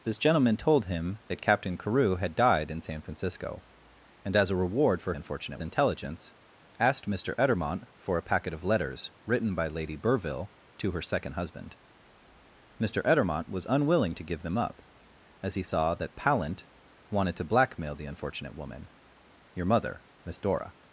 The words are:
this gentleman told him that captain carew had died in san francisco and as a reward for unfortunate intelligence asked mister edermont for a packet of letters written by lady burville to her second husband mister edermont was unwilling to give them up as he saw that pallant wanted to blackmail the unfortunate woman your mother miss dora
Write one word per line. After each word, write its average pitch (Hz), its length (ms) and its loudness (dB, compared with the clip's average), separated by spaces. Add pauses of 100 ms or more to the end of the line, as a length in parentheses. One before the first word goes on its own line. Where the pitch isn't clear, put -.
this 110 140 -2
gentleman 139 400 6
told 147 280 4
him 87 420 -2
that - 160 -6
captain 101 340 2
carew 107 380 2
had 90 200 -4
died 85 360 4
in 80 100 -6
san 78 200 -8
francisco - 600 -6 (640)
and 98 100 -2
as 101 140 6
a 98 60 2
reward 95 460 2
for - 120 -2
unfortunate - 500 -8
intelligence 82 720 -2 (460)
asked 127 280 2
mister - 280 -2
edermont 95 480 2 (120)
for 90 220 -2
a 85 60 -2
packet 90 300 0
of 82 100 -10
letters 87 480 -2 (140)
written 110 300 0
by 82 120 0
lady 78 300 -4
burville 85 500 0 (300)
to 98 140 -2
her 85 100 -4
second 80 320 -4
husband - 420 -8 (1000)
mister 104 260 0
edermont 95 460 2
was 90 200 -6
unwilling 143 440 2
to 82 100 -8
give 80 200 -6
them 85 140 -2
up - 260 -4 (580)
as 95 140 -4
he 95 80 -2
saw 82 320 2
that 82 200 -6
pallant 95 500 0 (460)
wanted 95 240 0
to 90 100 -4
blackmail 85 500 0
the 76 100 -10
unfortunate 71 500 -8
woman 71 360 -12 (640)
your 87 100 -2
mother - 380 2 (220)
miss - 140 -8
dora - 360 -2 (180)